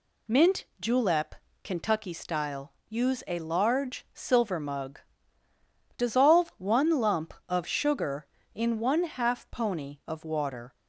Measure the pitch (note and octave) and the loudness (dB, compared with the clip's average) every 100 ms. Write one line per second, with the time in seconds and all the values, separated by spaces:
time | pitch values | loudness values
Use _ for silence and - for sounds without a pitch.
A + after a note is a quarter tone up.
0 | _ _ - A#3+ F4 F#4+ - _ A3 B3+ | _ _ -2 4 4 2 -8 _ -2 0
1 | G#3+ D#3+ D#3 - _ _ - F3 - G#3+ | 2 0 -2 -12 _ _ -6 -4 0 -2
2 | F#3+ E3 - D#3 D3 C#3 C#3 _ _ A3 | -2 -10 -6 -4 -2 -6 -10 _ _ -2
3 | B3+ B3+ - F3 D#3+ E3+ G#3+ B3+ C4+ - | 0 -2 -4 -6 -2 0 2 2 -2 -8
4 | _ - - A#3+ A#3 F3 D3 C#3 C3+ C#3+ | _ -18 2 2 2 -2 -4 -4 -6 -12
5 | _ _ _ _ _ _ _ _ _ - | _ _ _ _ _ _ _ _ _ -4
6 | A#3+ B3+ C#4+ E4+ F4 _ F#3+ A#3 D#4 D4+ | 0 4 8 6 4 _ 0 2 2 2
7 | G#3+ F3 E3 - _ F3+ E3 - D4 C4+ | 2 0 -4 -12 _ -2 -2 -2 0 0
8 | D#3 C#3 - _ _ G3 A#3 A3+ A#3 D#4+ | -2 -4 -10 _ _ -4 -2 0 0 0
9 | E4+ B3+ A#3+ B3 - - A3 E3+ C#3+ C#3+ | -2 -2 -2 -2 -8 -4 -2 -2 -6 -12
10 | - D#3+ D#3+ D#3 C#3+ A#2+ B2 _ | -8 -8 -4 -2 -2 -6 -14 _